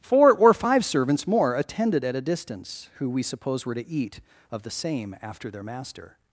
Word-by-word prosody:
Four 275 +1 +7
or 225 +2 +7
five 240 +4 +1
servants 145 -3 -1
more 195 - +2
attended 150 - -2
at 125 0 -4
a 130 - -4
distance, 130 - -8
who 135 - -5
we 130 +1 -3
suppose 130 +1 -6
were 120 -1 -6
to 120 -1 -9
eat 140 -9 -6 0.3
of 110 -2 -10
the 115 - -13
same 120 - -6
after 110 +2 -12
their 105 -1 -14
master. 125 +5 -14
130 Hz, 200 wpm, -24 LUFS, 120-175 Hz, 0.3 s, Four